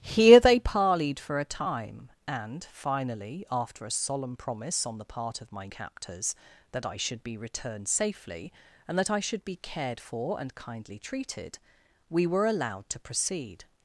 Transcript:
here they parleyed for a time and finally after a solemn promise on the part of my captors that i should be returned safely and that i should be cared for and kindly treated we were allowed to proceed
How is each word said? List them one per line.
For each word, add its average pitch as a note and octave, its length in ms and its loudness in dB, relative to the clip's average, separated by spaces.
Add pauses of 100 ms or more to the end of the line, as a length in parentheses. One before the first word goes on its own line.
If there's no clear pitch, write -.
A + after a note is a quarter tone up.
here A3+ 360 12
they B3 200 8
parleyed F3 600 2
for C#3+ 200 -4
a C#3+ 60 -2
time A#2 640 -8 (180)
and B2+ 460 -8
finally C3 760 -4
after A#2+ 340 -4
a G#2+ 60 -8
solemn C3+ 440 -4
promise A2+ 500 -6
on A2+ 120 -8
the G#2+ 80 -12
part A#2 360 -8
of - 100 -18
my G2 160 -10
captors - 680 -10 (380)
that A#2 140 -6
i G2 100 -6
should - 260 -6
be A#2 140 -8
returned G#2+ 500 -8
safely D3 680 -4 (360)
and F3 100 -2
that F#3+ 120 0
i G#3 100 0
should G3+ 240 -6
be F#3 120 -8
cared B2+ 440 -6
for B2 400 -6
and C3+ 140 -10
kindly A2 440 -12
treated - 600 -10 (500)
we F3 180 2
were F#3 200 2
allowed B2 440 -2
to - 80 -8
proceed B2 680 -6 (180)